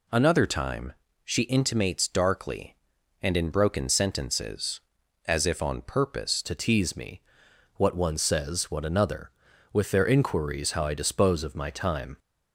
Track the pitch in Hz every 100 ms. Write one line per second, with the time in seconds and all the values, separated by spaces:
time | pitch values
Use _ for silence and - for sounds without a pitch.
0 | _ 117 147 170 101 - 67 58 64 -
1 | _ _ - - 117 131 131 113 95 87
2 | - 95 90 95 - 52 - _ _ _
3 | _ _ 98 87 82 95 104 - 67 -
4 | 98 - 65 - 55 52 - - _ _
5 | _ _ - 82 82 80 73 64 - 135
6 | 139 57 52 - - 87 - 113 87 -
7 | 57 - _ _ _ _ _ _ 98 87
8 | 87 78 - 80 71 87 - 76 78 92
9 | 101 73 - _ _ _ _ 104 95 98
10 | - - 127 85 73 69 73 85 76 73
11 | 71 - 98 85 76 - 71 - 95 76
12 | 62 - _ _ _